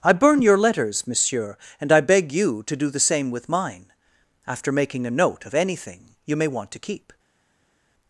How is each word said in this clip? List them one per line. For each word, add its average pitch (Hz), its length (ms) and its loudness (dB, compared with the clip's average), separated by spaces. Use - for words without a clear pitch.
I 185 100 6
burn 285 280 4
your 202 160 6
letters, 170 480 0
Monsieur, 113 520 -4
and 147 120 -2
I 156 100 8
beg 165 300 2
you 139 320 -2
to 156 120 -6
do 143 140 -4
the 139 100 -6
same 143 300 0
with 120 180 -6
mine, 147 380 -4
after 127 240 -4
making 139 340 -2
a 117 60 -6
note 135 340 0
of 107 80 -12
anything 165 640 -6
you 147 100 -2
may 156 120 0
want 117 240 -6
to - 80 -14
keep." - 340 -12